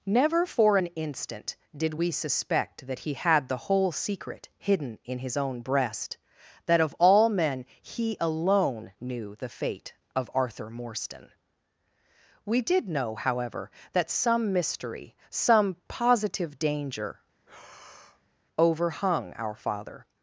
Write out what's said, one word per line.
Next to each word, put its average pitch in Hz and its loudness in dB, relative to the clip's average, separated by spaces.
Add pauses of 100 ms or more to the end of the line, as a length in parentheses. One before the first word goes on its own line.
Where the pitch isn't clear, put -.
Never 311 4
for 214 6
an 180 2
instant 151 -6 (180)
did 151 0
we 170 0
suspect - -2
that 127 -6
he 147 -4
had 151 2
the 127 -4
whole 190 2
secret - -8 (120)
hidden 151 -2
in 127 -6
his 127 -6
own 135 -2
breast, 127 0 (500)
that 170 6
of 156 2
all 202 8
men 147 0 (160)
he 226 -4
alone 160 0
knew 120 -6
the 120 -8
fate - -6 (200)
of 131 -2
Arthur 120 -2
Morstan. 113 -10 (1160)
"We 233 0
did 277 0
know, 127 -2
however, 120 -2 (200)
that - 0
some 233 0
mystery, 117 -4 (140)
some 208 2 (100)
positive 202 0
danger, 143 -2 (1400)
overhung 165 2
our 107 -6
father. 107 -6 (160)